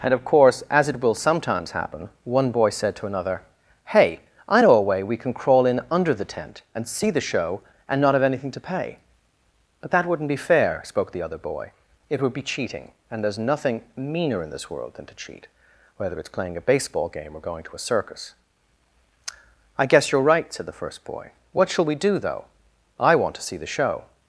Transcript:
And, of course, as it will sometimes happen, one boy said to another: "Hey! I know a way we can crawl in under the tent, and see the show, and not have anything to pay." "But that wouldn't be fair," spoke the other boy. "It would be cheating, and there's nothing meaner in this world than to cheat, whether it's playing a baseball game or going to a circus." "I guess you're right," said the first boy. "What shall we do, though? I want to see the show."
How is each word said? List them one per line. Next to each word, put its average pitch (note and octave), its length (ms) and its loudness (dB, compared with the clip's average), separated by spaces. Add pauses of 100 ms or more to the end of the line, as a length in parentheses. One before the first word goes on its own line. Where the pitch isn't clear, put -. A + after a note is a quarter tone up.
And, B2+ 100 4
of B2 120 0
course, C3+ 460 6
as D3 180 4
it B2+ 120 -6
will A#2 140 4
sometimes B2 560 0
happen, E2+ 380 -6 (140)
one B2+ 280 0
boy A2+ 200 4
said G2+ 260 -2
to A2 100 -8
another: F#2 360 -4 (420)
"Hey! A2+ 360 2 (280)
I G#3+ 120 4
know G#3+ 120 8
a G#2+ 100 8
way G2 220 0
we G2+ 140 -4
can A#2+ 160 -6
crawl C3 320 4
in B2 160 0 (100)
under E3 220 2
the G2+ 100 -4
tent, - 380 -12 (120)
and A2+ 140 -6
see - 220 -2
the D3+ 100 0
show, F2+ 420 -4 (280)
and C3+ 100 0
not C#3 140 4
have C3+ 100 2
anything C3+ 280 -2
to - 140 -14
pay." F3 340 -6 (840)
"But C#3+ 80 -12
that F3 160 2
wouldn't D#3 240 -2
be C#3+ 80 0
fair," G2+ 480 2
spoke - 260 -4
the F2 100 -6
other E2 140 -6
boy. D#2 360 -10 (360)
"It C3+ 140 -2
would B2+ 100 0
be - 180 -8
cheating, - 420 -8 (180)
and A2 120 -6
there's G#2 160 -2
nothing A#2+ 460 -2 (100)
meaner C#3 480 -4
in D#2 100 -10
this - 180 -12
world B1 240 -10
than C#2 140 -16
to - 60 -20
cheat, - 340 -18 (500)
whether F2 200 -6
it's - 180 -12
playing F2+ 200 -4
a E2+ 60 -8
baseball F2 480 0
game D2+ 260 -12
or D#2 60 -14
going E2 220 -8
to - 120 -18
a - 100 -12
circus." - 500 -4 (1400)
"I C3+ 80 2
guess C#3+ 260 4
you're C#3 200 4
right," E3 180 0
said - 160 -10
the - 140 -14
first - 240 -10
boy. - 280 -12 (200)
"What F3+ 160 2
shall - 160 0
we D3+ 120 0
do, F#3+ 220 0
though? D#2+ 280 -6 (520)
I D#3 180 6
want F2+ 200 0
to - 60 -14
see - 160 -10
the D2+ 80 -10
show." A#2 380 -2 (240)